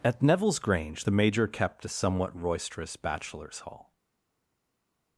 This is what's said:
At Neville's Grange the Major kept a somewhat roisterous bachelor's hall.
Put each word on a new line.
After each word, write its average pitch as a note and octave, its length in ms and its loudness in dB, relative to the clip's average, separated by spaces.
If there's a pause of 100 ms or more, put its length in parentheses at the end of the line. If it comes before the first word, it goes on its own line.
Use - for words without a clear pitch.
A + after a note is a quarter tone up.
At B2 200 2
Neville's F3+ 340 4
Grange D#2 480 0
the G#2+ 80 0
Major G#2 380 4
kept - 360 -4
a - 40 -8
somewhat F#2 500 0
roisterous E2+ 560 -4
bachelor's - 680 -8
hall. - 300 -18 (1300)